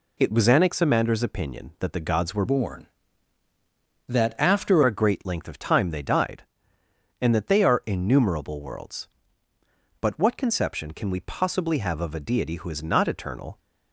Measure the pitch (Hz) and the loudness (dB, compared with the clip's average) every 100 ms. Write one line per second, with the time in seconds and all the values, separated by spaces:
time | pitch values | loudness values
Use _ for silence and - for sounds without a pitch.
0 | _ _ 131 113 107 135 180 - 160 117 | _ _ 0 4 4 6 4 2 2 2
1 | 113 113 117 90 73 60 64 - - 87 | 2 0 -2 -2 -6 -6 -14 -6 -4 -4
2 | 78 82 85 101 95 135 98 - - _ | -2 0 0 -2 0 0 -2 -8 -18 _
3 | _ _ _ _ _ _ _ _ _ _ | _ _ _ _ _ _ _ _ _ _
4 | - 123 113 - 156 196 - 175 131 104 | -2 0 0 2 2 2 4 4 4 4
5 | 107 101 95 85 - - - 151 92 78 | 0 0 -2 -6 -6 -12 0 2 2 -2
6 | 69 156 - - _ _ _ _ _ _ | -2 -2 -2 -8 _ _ _ _ _ _
7 | _ _ 123 113 - 202 165 123 - 95 | _ _ 2 2 2 2 4 2 0 -2
8 | 92 139 110 80 73 76 71 53 50 - | 4 4 4 0 -4 -8 -8 -10 -10 -14
9 | - _ _ _ _ _ _ _ _ _ | -16 _ _ _ _ _ _ _ _ _
10 | 110 - 202 - 240 - 92 - 78 - | -4 2 0 2 -4 0 -2 -4 -10 -6
11 | 101 92 - - - - 165 151 98 78 | -4 -4 -6 -4 -2 -2 -2 -2 -2 -2
12 | 82 78 73 120 76 85 90 76 80 120 | -4 -4 -2 -2 -2 -6 -6 -8 -2 0
13 | 196 - 71 64 50 - _ _ _ | 0 -6 -10 -10 -12 -16 _ _ _